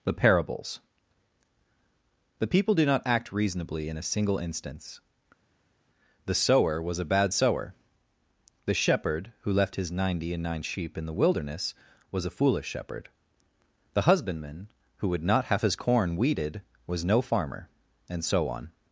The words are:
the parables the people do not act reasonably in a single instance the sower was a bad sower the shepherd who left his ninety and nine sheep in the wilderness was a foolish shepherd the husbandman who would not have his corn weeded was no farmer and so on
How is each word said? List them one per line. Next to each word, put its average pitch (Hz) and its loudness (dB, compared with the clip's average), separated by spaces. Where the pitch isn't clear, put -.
the 95 0
parables 85 2
the 113 0
people 196 2
do 160 4
not 139 2
act 120 0
reasonably 87 -2
in 78 -4
a 80 -6
single 101 0
instance - -8
the 92 0
sower 87 2
was 85 -2
a 87 -2
bad 95 2
sower 90 0
the 101 2
shepherd 95 0
who 101 -2
left 98 2
his 87 -4
ninety 87 -2
and 85 -4
nine 82 -4
sheep 85 -6
in 80 -6
the 80 -6
wilderness 87 -2
was 90 -2
a 90 -4
foolish 113 2
shepherd - -10
the 101 4
husbandman 90 0
who 98 -2
would 87 0
not 107 2
have 101 0
his 101 2
corn 98 0
weeded 95 -2
was 87 -4
no 110 4
farmer 80 -4
and 85 -4
so 85 2
on 62 -6